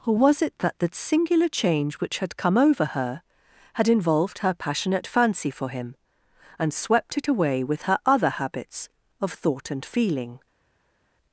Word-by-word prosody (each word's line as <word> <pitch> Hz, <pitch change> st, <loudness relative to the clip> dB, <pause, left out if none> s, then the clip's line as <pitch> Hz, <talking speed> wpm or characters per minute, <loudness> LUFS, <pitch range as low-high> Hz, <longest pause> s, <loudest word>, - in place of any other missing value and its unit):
Or 225 Hz, -2 st, +2 dB
was 280 Hz, +7 st, +5 dB
it 320 Hz, -, -1 dB
that 175 Hz, -, -2 dB
the 175 Hz, -1 st, +1 dB
singular 330 Hz, -, +2 dB
change 150 Hz, -, 0 dB
which -, -, -4 dB
had 190 Hz, -3 st, -6 dB
come 180 Hz, +5 st, +2 dB
over 285 Hz, -, +5 dB
her 130 Hz, +2 st, -4 dB, 0.5 s
had 225 Hz, -1 st, +1 dB
involved 175 Hz, -5 st, +2 dB
her 185 Hz, -3 st, +1 dB
passionate 180 Hz, +4 st, -2 dB
fancy 215 Hz, -11 st, +1 dB
for 130 Hz, -1 st, -7 dB
him 125 Hz, 0 st, -9 dB, 0.6 s
and 160 Hz, -2 st, -1 dB
swept 230 Hz, -, 0 dB
it 290 Hz, -, -4 dB
away 150 Hz, -, +1 dB
with 150 Hz, +3 st, -3 dB
her 190 Hz, 0 st, +2 dB
other 270 Hz, 0 st, +5 dB
habits -, -, -7 dB, 0.3 s
of 195 Hz, -2 st, -2 dB
thought 140 Hz, -5 st, -3 dB
and 135 Hz, -3 st, -6 dB
feeling? 135 Hz, -, -2 dB
180 Hz, 165 wpm, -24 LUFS, 145-235 Hz, 0.6 s, was